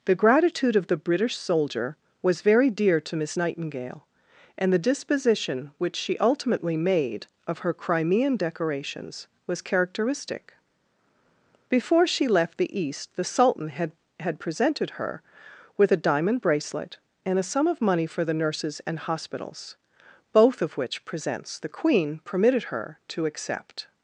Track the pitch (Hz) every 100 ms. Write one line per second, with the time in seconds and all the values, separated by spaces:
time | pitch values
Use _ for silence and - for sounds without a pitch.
0 | - 180 220 277 339 - 254 214 180 170
1 | - 175 233 - - 165 147 117 123 160
2 | _ _ 185 170 208 220 269 196 208 160
3 | - 160 156 170 170 - 160 139 123 151
4 | _ _ _ _ _ - 190 185 202 277
5 | - 285 247 214 - 131 143 _ 175 -
6 | - - 220 294 247 208 170 160 175 185
7 | 127 107 - _ - 165 180 156 - 165
8 | 160 202 277 247 165 - 160 139 143 -
9 | - - - _ - 175 - 190 180 196
10 | 226 285 - - _ _ _ _ _ _
11 | _ _ _ _ _ _ _ 254 - 330
12 | 349 - 277 185 170 - 185 202 147 -
13 | - - 180 - 254 - 156 139 170 _
14 | _ - 156 160 - 160 262 285 180 -
15 | 104 - _ - - - - - 202 185
16 | 170 147 175 247 180 151 - - - -
17 | _ _ 190 190 185 277 320 320 208 175
18 | 160 - 160 160 156 151 156 147 - 160
19 | - 160 - - - - - - _ _
20 | - _ _ 220 240 247 160 - 123 -
21 | - 160 151 117 - - 160 - 320 233
22 | 147 156 - 185 226 262 - 120 - 156
23 | - - 156 - - 123 - - - _